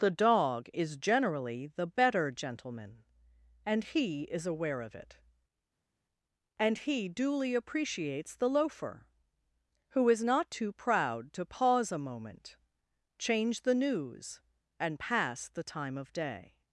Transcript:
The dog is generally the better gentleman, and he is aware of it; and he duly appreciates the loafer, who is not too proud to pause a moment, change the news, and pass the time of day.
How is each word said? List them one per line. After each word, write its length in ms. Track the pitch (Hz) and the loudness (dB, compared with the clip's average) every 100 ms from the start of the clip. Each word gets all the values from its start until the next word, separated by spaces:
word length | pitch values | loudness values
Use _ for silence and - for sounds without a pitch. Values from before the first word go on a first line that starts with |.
The 240 | 202 165 | 2 4
dog 420 | 220 226 143 120 120 | 4 6 4 0 -6
is 240 | - 160 143 | -2 -2 -2
generally 680 | 185 247 247 151 123 120 147 | 2 4 4 0 -4 -6 -6
the 180 | - | -4
better 460 | 175 - 254 208 147 | -2 4 4 4 0
gentleman, 720 | 123 139 117 127 117 104 110 _ _ - _ _ _ - | -2 -6 -6 -10 -12 -12 -18 _ _ -20 _ _ _ 0
and 160 | 220 | 0
he 400 | 214 330 233 147 | 0 0 0 -2
is 240 | - 175 175 | -4 -4 -2
aware 340 | 160 160 131 | -2 -2 -2
of 140 | 113 | -6
it; 240 | - - - _ _ _ _ _ _ _ _ _ _ _ _ _ - | -10 -16 -20 _ _ _ _ _ _ _ _ _ _ _ _ _ 0
and 160 | 220 220 | 2 2
he 320 | - 269 190 | -2 -2 -2
duly 460 | 175 277 285 262 | 0 0 0 0
appreciates 840 | 240 - 311 302 - 151 139 - - | -2 -2 -4 -2 -4 -4 -4 -8 -2
the 140 | 247 | 2
loafer, 560 | 285 320 - 127 - - _ _ _ _ _ _ _ _ | 2 0 -2 -10 -10 -20 _ _ _ _ _ _ _ _
who 180 | 269 240 | 2 4
is 120 | 226 | 4
not 280 | 233 269 339 | 4 2 0
too 240 | - 214 | -4 -6
proud 580 | - - 208 139 117 120 | -2 2 2 2 -2 -8
to 140 | - 175 | -8 -8
pause 440 | - 254 247 220 | 2 4 4 0
a 80 | 165 | -4
moment, 600 | 139 120 110 95 - - _ _ _ _ _ _ | -6 -10 -12 -14 -20 -20 _ _ _ _ _ _
change 440 | - 226 226 226 | 0 2 2 0
the 120 | 254 | 2
news, 680 | 254 277 214 131 113 - - _ _ _ _ | 2 2 0 -4 -10 -14 -16 _ _ _ _
and 220 | 165 151 | -4 -4
pass 520 | - 240 147 120 - | -2 0 0 -4 -10
the 120 | - | -10
time 340 | - 160 139 135 | -8 -6 -4 -6
of 160 | 135 | -8
day. 440 | - 151 101 90 _ _ | -6 -4 -6 -14 _ _